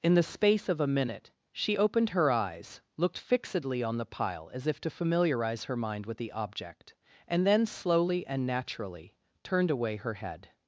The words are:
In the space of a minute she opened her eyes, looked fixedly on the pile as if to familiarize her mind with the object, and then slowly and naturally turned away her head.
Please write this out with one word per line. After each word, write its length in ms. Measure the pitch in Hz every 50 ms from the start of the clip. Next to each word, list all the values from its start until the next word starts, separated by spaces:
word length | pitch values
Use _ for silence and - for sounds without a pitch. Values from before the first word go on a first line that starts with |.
| -
In 120 | 170 175
the 80 | 175 165
space 440 | - - - 214 208 220 208 -
of 140 | - 170 147
a 60 | 151
minute 420 | 139 139 139 131 120 104 92 _ - _ _ _ _
she 260 | _ - - - 208
opened 320 | 196 208 214 - 233 233 214
her 220 | 170 185 160 139
eyes, 500 | 123 117 104 92 85 87 - - - - _ _ _
looked 220 | - 165 175 - -
fixedly 640 | - - 247 247 - - - 175 135 135 127 123 120
on 140 | 113 113
the 160 | 117 117 _ -
pile 360 | - 117 98 90 80 80 90
as 140 | - 131 127
if 160 | 151 147 -
to 80 | - 160
familiarize 760 | - - 175 165 170 170 175 165 135 117 113 113 117 113 -
her 120 | - 131
mind 300 | 120 117 107 107 104 101
with 140 | 110 110 -
the 120 | 120 107
object, 640 | - 110 110 101 104 - 92 85 - _ - - - _ _ _ - - _
and 180 | - 175 175 185
then 220 | 196 208 220 233
slowly 580 | 208 - - - 175 170 170 170 180 180 180 -
and 220 | - 135 135 127
naturally 680 | 127 127 127 127 - - - 107 95 87 85 80 - _ _ _ _ _ _
turned 280 | _ - 190 180 180 165
away 260 | 147 120 120 110 107
her 160 | 104 107 120
head. 380 | 107 - 110 92 82 80 - - _ _ _